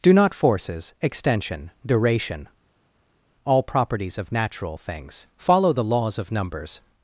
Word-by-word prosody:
Do 180 Hz, -, +9 dB
not 200 Hz, 0 st, +6 dB
forces, 95 Hz, -, 0 dB
extension, 70 Hz, +4 st, 0 dB, 0.2 s
duration, 115 Hz, -, +1 dB, 1.0 s
all 130 Hz, -1 st, +5 dB
properties 115 Hz, -9 st, -2 dB
of 105 Hz, -5 st, -8 dB
natural 115 Hz, -2 st, -3 dB
things, -, -, -9 dB
follow 180 Hz, -2 st, +4 dB
the 125 Hz, -3 st, 0 dB
laws 110 Hz, -1 st, 0 dB
of 110 Hz, -2 st, -7 dB
numbers 100 Hz, -5 st, -5 dB
115 Hz, 130 wpm, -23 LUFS, 100-130 Hz, 1.0 s, Do